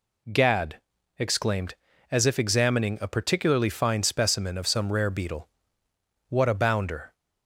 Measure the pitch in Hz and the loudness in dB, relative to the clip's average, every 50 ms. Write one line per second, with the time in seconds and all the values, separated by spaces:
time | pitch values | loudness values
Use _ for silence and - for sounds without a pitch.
0 | _ _ _ _ _ 117 104 131 131 127 113 95 82 80 - - _ _ _ _ | _ _ _ _ _ -2 2 4 4 4 4 2 -2 -4 -8 -16 _ _ _ _
1 | _ _ _ - 123 117 - - - 113 101 95 92 90 - _ _ _ _ _ | _ _ _ -6 -4 -2 -2 0 0 0 0 0 -4 -6 -10 _ _ _ _ _
2 | _ _ 131 123 113 135 127 - 117 101 98 120 120 123 120 117 110 104 107 - | _ _ 0 2 2 2 2 0 -2 0 2 2 2 2 2 2 0 0 -2 -4
3 | 101 101 - 117 - - - 175 - 165 143 127 117 107 - - 123 117 113 107 | -6 -4 -4 -4 0 0 -2 0 2 2 2 2 2 0 0 0 0 0 0 0
4 | 98 - - - 113 104 - - 98 92 90 95 92 - - 113 101 101 104 107 | 0 -2 0 0 0 0 0 -2 -2 -4 -6 -4 -4 -2 -2 -2 -2 0 0 0
5 | 107 104 95 101 90 85 82 76 - _ _ _ _ _ _ _ _ _ _ _ | 0 0 -2 -4 -4 -4 -6 -8 -10 _ _ _ _ _ _ _ _ _ _ _
6 | _ _ _ _ _ _ 120 127 131 123 107 98 117 113 110 107 98 85 82 76 | _ _ _ _ _ _ 0 2 2 2 2 2 2 2 2 2 0 -4 -6 -8
7 | - - _ _ _ _ _ _ _ | -10 -16 _ _ _ _ _ _ _